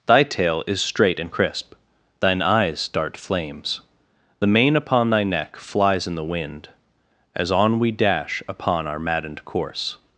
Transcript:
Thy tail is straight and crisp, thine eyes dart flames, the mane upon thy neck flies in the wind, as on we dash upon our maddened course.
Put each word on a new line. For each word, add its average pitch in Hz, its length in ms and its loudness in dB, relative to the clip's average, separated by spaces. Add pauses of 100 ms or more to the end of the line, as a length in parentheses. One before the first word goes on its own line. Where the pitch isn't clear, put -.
Thy 127 160 8
tail 85 420 0
is 98 160 -2
straight 95 380 2
and 82 120 -8
crisp, - 460 -4 (460)
thine 92 200 2
eyes 90 460 2
dart 78 300 -4
flames, 76 640 -6 (580)
the 101 80 0
mane 120 300 4
upon 123 340 2
thy 107 140 2
neck 85 320 -4
flies 98 500 0
in 87 80 -4
the 80 160 -6
wind, 78 380 -8 (680)
as 90 160 -2
on 110 300 4
we 117 100 2
dash 101 560 0
upon 82 400 -2
our 76 120 -4
maddened 80 460 -4
course. - 540 -6 (200)